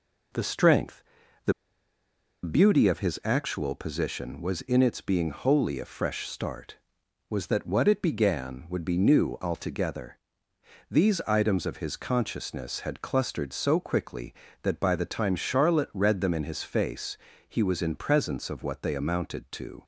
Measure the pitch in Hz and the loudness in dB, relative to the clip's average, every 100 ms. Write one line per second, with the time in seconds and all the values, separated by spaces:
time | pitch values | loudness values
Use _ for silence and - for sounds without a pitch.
0 | _ _ _ - - - 170 123 - - | _ _ _ -6 -4 4 6 6 2 -12
1 | _ _ _ _ - - _ _ _ _ | _ _ _ _ -2 -2 _ _ _ _
2 | _ _ _ _ 85 104 208 151 104 82 | _ _ _ _ -2 4 6 6 4 4
3 | 95 - 110 117 - - 71 69 80 76 | -2 -2 -2 -2 -2 -4 -4 -4 -6 -2
4 | 78 - 64 73 85 90 - 127 127 - | -4 -4 -8 -6 -4 -4 0 4 4 0
5 | - 92 82 73 131 147 95 67 - - | -2 0 0 0 2 2 2 -2 -8 -4
6 | 85 - - - 87 58 - - _ _ | -4 -4 -10 -6 -6 -8 -16 -20 _ _
7 | _ _ _ 104 - 107 - 101 160 208 | _ _ _ -6 -2 -2 0 2 2 2
8 | 170 110 104 76 65 65 82 87 80 87 | 0 2 2 2 -6 -10 -6 -4 0 2
9 | 104 147 76 62 90 85 - 71 85 76 | 6 6 4 -2 -4 -4 -6 -4 -4 -4
10 | 62 - _ _ _ _ _ - _ 123 | -12 -16 _ _ _ _ _ -20 _ 2
11 | 208 190 - 107 104 95 85 - 80 - | 4 2 0 2 4 2 0 -4 -6 -6
12 | - 123 110 71 - 71 62 - 78 67 | -2 0 0 -6 -8 -8 -8 -6 -6 -8
13 | - 131 131 - 71 - - 165 - 113 | -2 -2 0 -4 -4 -2 0 0 0 -2
14 | - 62 58 - - _ 101 82 95 87 | -2 -10 -10 -14 -20 _ -2 0 0 0
15 | 87 - 104 90 - 127 156 160 - 95 | -2 -2 0 0 0 2 4 2 -2 0
16 | 104 98 92 82 76 78 - 113 78 60 | 2 2 0 0 -2 -6 -4 -2 -2 -4
17 | - - - - _ - 95 90 82 78 | -10 -12 -18 -20 _ 0 0 2 -2 -2
18 | - 147 98 65 - 73 73 67 85 71 | 0 0 2 -6 -6 -6 -6 -4 -4 -2
19 | 76 87 82 67 60 - 57 60 | 0 -2 -2 -8 -10 -10 -10 -10